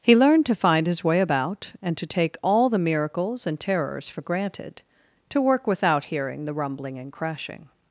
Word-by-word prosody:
He 235 Hz, -, +8 dB
learned 295 Hz, +6 st, +7 dB
to 235 Hz, -, +2 dB
find 170 Hz, -3 st, +3 dB
his 175 Hz, -1 st, -1 dB
way 165 Hz, +1 st, +3 dB
about 175 Hz, +2 st, -1 dB
and 175 Hz, -3 st, -3 dB
to 175 Hz, -, -6 dB
take 165 Hz, 0 st, -1 dB
all 220 Hz, +7 st, +4 dB
the 215 Hz, -4 st, +1 dB
miracles 175 Hz, +8 st, -1 dB
and 155 Hz, -2 st, -4 dB
terrors 165 Hz, -7 st, -3 dB
for 150 Hz, +4 st, -10 dB
granted, 180 Hz, +5 st, -6 dB, 0.5 s
to 285 Hz, -, +1 dB
work 265 Hz, -1 st, +2 dB
without 175 Hz, -7 st, +2 dB
hearing 150 Hz, -1 st, -5 dB
the 150 Hz, -, -5 dB
rumbling 135 Hz, -2 st, -6 dB
and 130 Hz, +2 st, -12 dB
crashing. 160 Hz, 0 st, -8 dB
170 Hz, 190 wpm, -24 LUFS, 150-200 Hz, 0.5 s, He